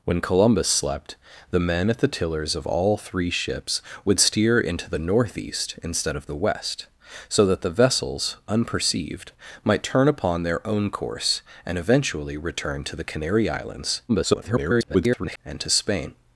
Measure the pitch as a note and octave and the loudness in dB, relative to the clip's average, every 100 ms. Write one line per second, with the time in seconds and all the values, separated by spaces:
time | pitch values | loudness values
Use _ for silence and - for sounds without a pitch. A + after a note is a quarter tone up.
0 | - F2 - F#2 A2+ A2 - - D2 C#2+ | 0 -2 2 6 6 6 2 0 0 -6
1 | - - - - - F2+ F2 E2+ G2+ A#2 | -10 -20 -20 -20 -2 0 2 2 0 2
2 | C#3+ - E2 D#2+ D2+ E2 D2+ E2+ G2 G#2 | -2 0 -2 -2 -4 -4 -2 0 2 0
3 | - F#2 F2 - - C2+ - - - - | -2 -2 -2 -2 -4 -6 -6 -8 -8 -4
4 | - G2+ - A2 A2 A#2 - F2 - D#2+ | 2 4 4 4 4 4 2 -4 -4 -4
5 | E2 G#2+ A2+ - - - - - E2 E2 | 2 2 2 -4 -8 -6 -8 -8 -6 -4
6 | D#2+ C#2+ - D2 G#2 - - - - _ | -2 -4 -8 -2 -2 -2 -6 -8 -14 _
7 | - - - - G2 F2+ F#2 E2 B2+ - | -20 -20 -2 4 4 4 0 4 4 4
8 | C2+ C2+ - - - G#2+ A#2 F#2 - G#2+ | -2 -4 -6 -8 -2 -2 0 -2 -2 -2
9 | D#2 - - _ - - - G2+ - C3 | -6 -10 -14 _ -20 -4 2 2 2 4
10 | C#3 D3 F2+ F2 E2+ E2+ - G#2+ G2+ - | 4 4 0 0 0 -2 -2 0 0 -2
11 | - - - - - - - F2 E2+ C3+ | -6 -4 -2 -2 -6 -14 -6 -4 2 2
12 | C#3+ D#2 C#2+ D2 D#2+ - D2+ C#2+ C#2 D2+ | 2 -4 -6 -6 -6 -6 -6 -6 -6 -8
13 | D2+ D#2 D#2 G#2+ F#2+ C#2 G#2+ G#2 - - | -8 -6 0 2 2 0 -6 -8 -6 -6
14 | - G2+ - - - B2 C#3 A#2 - F#2+ | 0 0 4 0 2 -2 2 0 2 2
15 | A#2 B2 F2 - - D2 D#2+ - - F#2+ | 2 0 -4 -8 -12 -10 -2 0 0 -2
16 | E2 - _ | -4 -12 _